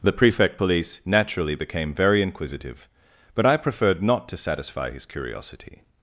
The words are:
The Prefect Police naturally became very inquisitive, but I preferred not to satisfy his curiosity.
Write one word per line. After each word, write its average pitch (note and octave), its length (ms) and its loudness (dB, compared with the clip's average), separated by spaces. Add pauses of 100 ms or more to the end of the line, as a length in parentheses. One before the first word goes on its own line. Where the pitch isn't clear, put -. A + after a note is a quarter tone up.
The G2+ 80 4
Prefect A2 460 4
Police F2 500 0
naturally F#2 500 0
became D2+ 380 -6
very G2 300 4
inquisitive, C#2 640 -8 (480)
but A2+ 100 0
I C#3+ 120 4
preferred G#2 440 0
not A2 280 0
to F2+ 80 -10
satisfy C#2 540 -6
his C2+ 140 -12
curiosity. - 760 -12 (200)